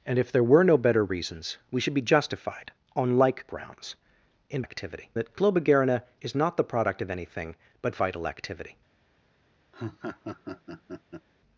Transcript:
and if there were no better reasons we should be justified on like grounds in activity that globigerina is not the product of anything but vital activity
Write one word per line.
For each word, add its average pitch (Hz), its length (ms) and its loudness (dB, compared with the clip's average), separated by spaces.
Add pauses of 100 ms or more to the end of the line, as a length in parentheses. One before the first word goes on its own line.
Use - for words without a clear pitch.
and 123 120 -2
if 123 140 0
there 127 120 4
were 139 200 8
no 175 140 6
better 117 280 4
reasons 87 520 -8 (140)
we 127 80 -2
should - 140 -4
be 139 80 0
justified - 720 -2 (240)
on 123 220 0
like 131 300 2
grounds - 480 -14 (540)
in 131 120 -6
activity - 540 -12
that - 200 -6
globigerina 143 680 4 (200)
is 120 120 -10
not 156 240 0
the - 60 0
product 107 380 -2
of 92 80 -6
anything 85 460 -10 (260)
but - 140 -4
vital 85 320 -2
activity - 480 -12 (2750)